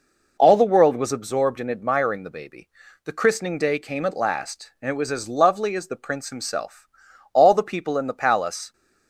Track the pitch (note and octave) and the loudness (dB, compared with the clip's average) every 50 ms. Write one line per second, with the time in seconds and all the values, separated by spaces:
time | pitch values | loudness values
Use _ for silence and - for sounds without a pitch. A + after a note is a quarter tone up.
0 | _ _ _ _ _ _ _ _ C3 D#3+ G3+ G#3 A#3 G#3 F#3 F#3+ E3+ D3+ B2+ A#2+ | _ _ _ _ _ _ _ _ 6 6 8 6 4 4 6 6 6 6 4 0
1 | C3 A#2+ C3+ A#2+ G#2+ A2 B2 C3+ C3+ C3+ A#2+ A#2 A#2+ B2 A#2+ G2 G2 A#2+ C3 C#3 | -4 -4 -4 -8 -6 -4 -2 0 0 0 -2 -4 -8 -8 -8 -6 -4 -2 -2 0
2 | C#3 A#2 G#2 G2 F#2 F2 D#2+ D#2 C#2+ - - B1 - _ _ _ - - _ _ | 0 -2 -4 -6 -10 -14 -14 -14 -16 -14 -18 -20 -20 _ _ _ -20 -20 _ _
3 | _ - - - - A3+ G#3+ - F#3 F3+ E3+ D3 D3+ D3 D3 D3 - - C#3+ C#3+ | _ -14 -8 0 0 0 0 0 -8 -8 -4 -2 -2 -2 -2 -4 -6 -10 -8 -4
4 | D3+ F#3+ - - A2+ G#2+ F2 C#2 B1+ - - _ - _ _ _ - C3 C#3+ C#3+ | -4 -6 -4 -2 -2 -2 -2 -4 -8 -12 -16 _ -20 _ _ _ -8 -8 -6 -6
5 | D3 B2 C#3+ B2 G#2+ G#2+ B2 C#3 D#3+ F3+ F#3+ G3+ G#3+ G#3 F#3+ F#3 E3+ _ - - | -4 -6 -6 -8 -8 -8 2 4 4 4 4 2 -6 -6 -6 -6 -8 _ -12 -12
6 | - - C#3 C#3 - - C3+ B2 A2+ - - D2 A1+ - _ - _ _ _ _ | -8 -10 -10 -10 -10 -14 -14 -12 -10 -6 -6 -6 -8 -8 _ -20 _ _ _ _
7 | _ _ _ _ _ _ _ C3 D3 F#3 G3+ G#3 G#3 - - F3 - D3+ D3 C#3 | _ _ _ _ _ _ _ 6 6 6 6 4 -2 -4 -8 -8 -6 -4 -4 -4
8 | C3+ C3 B2 _ - B2+ A#2 G#2 F2 F2 - - - - _ _ _ _ _ _ | -4 -6 -6 _ 0 0 2 2 0 -4 -8 -10 -16 -18 _ _ _ _ _ _
9 | _ | _